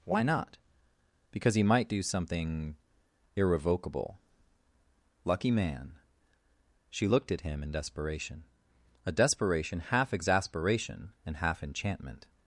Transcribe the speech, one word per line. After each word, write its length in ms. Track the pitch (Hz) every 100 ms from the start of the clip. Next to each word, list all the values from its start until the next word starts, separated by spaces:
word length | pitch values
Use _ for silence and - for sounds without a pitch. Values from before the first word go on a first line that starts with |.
"Why 200 | - 101
not?" 340 | 123 151 - - _ _ _ _ _ _ _
"Because 260 | 107 120
he 60 | 110
might 260 | 101 123 -
do 140 | 104
something 760 | 92 95 85 85 80 80 78 76 _ _ _ _ _
irrevocable." 800 | - 95 82 80 90 76 71 - - _ _ _ _ _ _ _ _ _ _ 90
"Lucky 260 | 90 127
man." 460 | 117 87 65 67 80 _ _ _ _ _ _ _ _ _
She 180 | - 101
looked 260 | 127 -
at 100 | 85
him 220 | 80 73
in 80 | 73
desperation 720 | 76 - - 76 78 - 78 80 _ _ _ _ _ -
a 40 |
desperation 680 | 80 131 - 101 82 78 87
half 340 | - 123 135
exasperation 1000 | 92 87 92 - 82 87 110 - - 104 _ -
and 120 | 78
half 260 | 82 80
enchantment. 640 | 71 71 101 92 65 55 - _